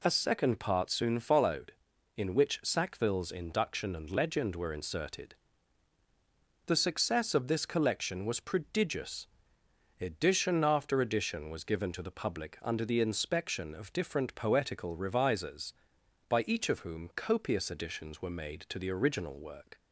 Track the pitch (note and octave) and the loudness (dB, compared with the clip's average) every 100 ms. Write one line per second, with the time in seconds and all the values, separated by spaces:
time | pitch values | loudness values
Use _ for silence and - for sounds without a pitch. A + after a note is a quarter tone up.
0 | F3 - - A#2 C3+ A2 - F#2 - - | 2 2 0 2 2 2 2 2 2 0
1 | A#2 A#2 - D3+ G#2 D2 B1+ _ _ _ | 2 0 4 6 6 0 -8 _ _ _
2 | _ - F#2+ G#2 C#3+ - - - F3+ - | _ -4 0 4 4 2 0 0 -2 0
3 | A2 F#2+ E2+ F2+ E2+ G#2+ G#2+ - G#2 E2 | 0 0 -2 -6 -2 0 0 -2 -4 -4
4 | D#2 G2 D#3+ D3+ A2+ E2+ E2+ D2+ - E2+ | -2 0 0 0 -2 -2 -4 -4 -4 -4
5 | D2 - - - _ _ _ _ _ _ | -4 -8 -14 -18 _ _ _ _ _ _
6 | _ _ _ _ _ _ - E3 F3+ D#3+ | _ _ _ _ _ _ 0 2 2 0
7 | - A#3+ A3+ D3 B2+ D#3 - - C#3 G2+ | 2 2 4 0 2 -2 0 2 2 2
8 | - F#2 G#2 A#2+ - F#3 D3 G#3+ F#3+ D#2+ | -4 -2 -2 -2 0 -2 0 0 2 0
9 | - - - _ _ _ _ _ _ _ | -6 -10 -14 _ _ _ _ _ _ _
10 | F#2 D#2+ F#3 F#3 - E3+ D3+ D3+ - C3+ | -8 2 2 4 2 2 4 2 2 0
11 | A#2+ G#2+ - E2+ D2+ D#2+ - G2+ F#2+ F2 | 2 0 0 -4 -6 -8 -2 0 0 -4
12 | F2+ - A2 E2 D#2 - A#2 A2+ A2+ A#2+ | -8 -4 -4 -4 -10 -6 -2 -2 2 2
13 | A2 G2+ - E3+ - - D#2+ D#2 G#2+ - | 2 0 0 -2 -2 -6 -6 -10 -6 -6
14 | F3 C#3+ B2+ - A2 B2+ C#3+ - F2 E2 | -2 -2 -2 -2 4 4 2 -6 -6 -4
15 | F#2+ A#2+ C3+ G#2 D#2+ D2 - _ _ _ | 0 2 2 2 -2 -8 -12 _ _ _
16 | _ _ _ A#2+ A#2 A3+ - A#2+ F2+ E2 | _ _ _ 2 2 0 0 -2 -2 -8
17 | E2+ - - A3+ - G2+ - E2+ E2 - | -8 -8 0 0 2 0 0 -6 -6 -6
18 | D#2 D2+ F2+ F2 D2+ D#2 - G2 F#2 F#2 | -10 -8 -6 -6 -6 -10 -10 -6 -4 2
19 | C#3 B2 E2 C#2 D2+ C#2+ - - _ | 2 2 -6 -10 -12 -14 -16 -20 _